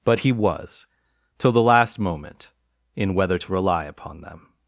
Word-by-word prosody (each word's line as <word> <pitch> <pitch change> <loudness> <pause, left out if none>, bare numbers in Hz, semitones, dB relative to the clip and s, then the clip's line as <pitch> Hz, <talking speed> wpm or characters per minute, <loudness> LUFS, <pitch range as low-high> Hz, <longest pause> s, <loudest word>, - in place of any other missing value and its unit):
But 115 -1 +2
he 135 - +1
was, 110 -4 -4 0.5
till 130 - +2
the 120 -1 +4
last 120 0 +4
moment, 85 -7 -8 0.4
in 95 -2 -3
whether 95 -2 0
to 90 - -11
rely 90 -4 -1
upon 75 - -17
them. - - -21
95 Hz, 165 wpm, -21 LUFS, 90-115 Hz, 0.5 s, the